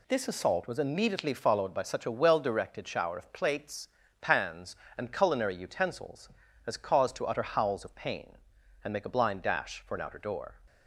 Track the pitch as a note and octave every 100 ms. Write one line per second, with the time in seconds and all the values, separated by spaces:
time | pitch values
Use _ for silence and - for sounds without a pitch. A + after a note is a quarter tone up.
0 | _ C4 C4 - A#2 F2+ G#2+ B2 C#3 D#3+
1 | A3+ F#3 D3+ B2 B2 G#2 F#2+ G2 F#2+ -
2 | C3 A2+ E3 D#3+ C3+ A2 F#2+ - - A2
3 | F2 F2 - - E3+ C#3+ - - - _
4 | _ _ - C#3 F#2 E2+ F2+ - - -
5 | A#2+ - F#3+ C3+ G#2 F#2 F2+ - F#3 -
6 | F2+ - - - - - - - - D3
7 | B2+ - A#2+ A2+ A2+ - G#2 G2 - -
8 | C#3+ F#2 - - - - - - G#2 G#2
9 | G2+ B2+ A2+ G2 G2+ E2 - - - G2
10 | D#2 - G#2 F2 G1+ - - _